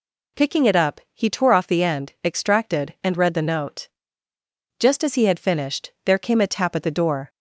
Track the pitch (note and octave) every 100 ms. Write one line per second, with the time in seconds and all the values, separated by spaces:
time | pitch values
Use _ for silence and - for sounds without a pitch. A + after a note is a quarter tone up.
0 | _ _ _ - C#4+ D#4+ B3 F3+ D3+ -
1 | _ _ A3 - C4 F#3+ - E3+ F3 C#3+
2 | C#3 _ - - - G#3 A3 D3+ C#3+ -
3 | F#3+ F3 F3 E3 D#3 E3 C#3+ - - _
4 | _ _ _ _ _ _ _ _ A#3+ C#4
5 | D4 - G#3+ F3 - D#3+ C3+ - - _
6 | - F#3+ - A3+ G3 - F3+ G#3+ E3+ D#3+
7 | E3+ C#3 C3+ _